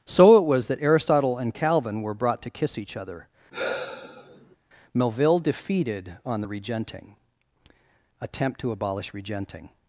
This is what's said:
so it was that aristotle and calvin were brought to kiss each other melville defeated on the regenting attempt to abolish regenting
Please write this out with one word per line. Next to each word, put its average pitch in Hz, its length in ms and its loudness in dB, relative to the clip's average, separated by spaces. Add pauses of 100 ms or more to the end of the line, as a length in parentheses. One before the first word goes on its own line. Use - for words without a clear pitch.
so 208 320 10
it 190 80 4
was 131 220 2
that - 140 -4
aristotle 147 560 2
and 120 160 -6
calvin 127 480 -2
were 107 140 -6
brought 117 280 -2
to 117 60 -12
kiss - 280 -6
each 107 200 -12
other 95 300 -12 (1700)
melville 127 460 2
defeated 117 760 -4 (100)
on 113 160 -4
the 104 80 -6
regenting 104 680 -8 (1040)
attempt 131 400 -4
to 123 120 -4
abolish 101 420 -6
regenting 98 560 -10 (180)